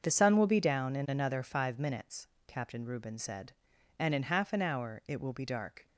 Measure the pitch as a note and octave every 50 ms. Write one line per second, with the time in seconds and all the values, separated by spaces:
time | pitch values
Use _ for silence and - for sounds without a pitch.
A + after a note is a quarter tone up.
0 | - E3 - - G3+ G3+ G#3 G#3+ G#3+ G3+ A3 G#3 E3+ D#3 C#3 C3+ C3 C3 C3+ C#3
1 | C#3 C#3 C#3 C#3 C#3 C3+ C3 C3 B2 - - C#3 C3 C3 A#2+ B2 D3 D3 B2+ A2
2 | - _ - - - _ _ _ _ - - C3+ A#2+ - - A#2 A#2 A#2 B2 A#2+
3 | A2 A2 A2 A2 - - G2+ G2 F#2+ - - _ _ _ _ _ _ _ _ -
4 | D#3+ D#3 D3 C#3 C3+ C3+ F3 F#3 G3+ - - G3+ F#3 E3+ C#3+ B2+ A#2+ A2+ A2 -
5 | _ - D3 B2 C3+ C3+ B2+ C3+ C3+ B2+ C3 A#2 G#2 F2 _ - - _ _